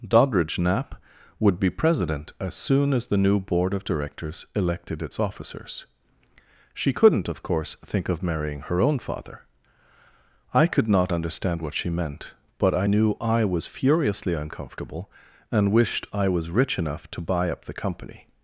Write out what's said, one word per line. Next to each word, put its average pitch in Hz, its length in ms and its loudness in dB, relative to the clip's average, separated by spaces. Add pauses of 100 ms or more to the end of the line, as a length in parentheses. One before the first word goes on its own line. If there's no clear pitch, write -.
Doddridge 113 520 4
Knapp 90 380 0 (440)
would 98 200 4
be 98 100 4
president 87 720 -2
as 92 160 -6
soon 139 380 2
as 120 140 -2
the 101 100 0
new 98 220 4
board 92 340 0
of 95 100 -4
directors 78 640 -4 (100)
elected 85 460 -2
its 78 180 -6
officers. - 640 -6 (880)
She - 200 0
couldn't, 151 380 6
of - 140 -6
course, 80 400 -2
think - 240 -2
of 85 160 -2
marrying 76 380 -2
her 87 200 0
own 139 180 2
father. - 460 -10 (1080)
I 147 140 4
could 123 200 0
not 95 260 2
understand 85 500 -2
what 78 120 -6
she - 160 -4
meant, 82 460 -4 (240)
but 92 160 4
I 95 120 2
knew 104 360 2
I 113 240 2
was 90 220 0
furiously 131 680 0
uncomfortable 78 760 -8 (400)
and 101 220 4
wished 113 400 2
I 101 160 0
was 85 220 0
rich 117 260 0
enough 78 340 -4
to - 100 -8
buy 90 280 0
up - 160 -6
the - 80 -10
company. - 540 -8 (160)